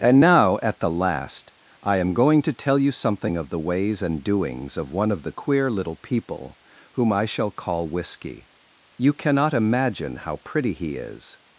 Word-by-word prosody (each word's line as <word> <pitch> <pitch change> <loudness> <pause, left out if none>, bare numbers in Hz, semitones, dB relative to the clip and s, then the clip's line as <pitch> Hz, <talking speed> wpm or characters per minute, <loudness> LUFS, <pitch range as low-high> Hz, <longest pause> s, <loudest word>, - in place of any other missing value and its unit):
AND 125 +3 +8
now, 160 - +7
at - - -2
the - - 0
last, 85 0 -3 0.3
I 100 -1 +1
am 90 0 0
going 150 - +6
to 150 0 -1
tell 135 +3 +1
you 140 0 +3
something 105 -8 -2
of 80 -5 -6
the 85 - -4
ways 95 +5 -2
and 80 -6 -3
doings 70 -9 -3
of 70 +4 -6
one 105 +3 +1
of 85 -8 -5
the - - -6
queer 135 -2 0
little 95 -7 -4
people, 120 -3 -6 0.4
whom 115 -3 +2
I 100 +2 +1
shall 105 -1 -2
call 85 -3 -4
Whiskey. 85 +2 -8 0.5
You 135 +4 +4
cannot 145 +1 +2
imagine 115 - 0
how - - -7
pretty - - -2
he - - -7
is. - - -11
100 Hz, 185 wpm, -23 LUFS, 85-130 Hz, 0.5 s, AND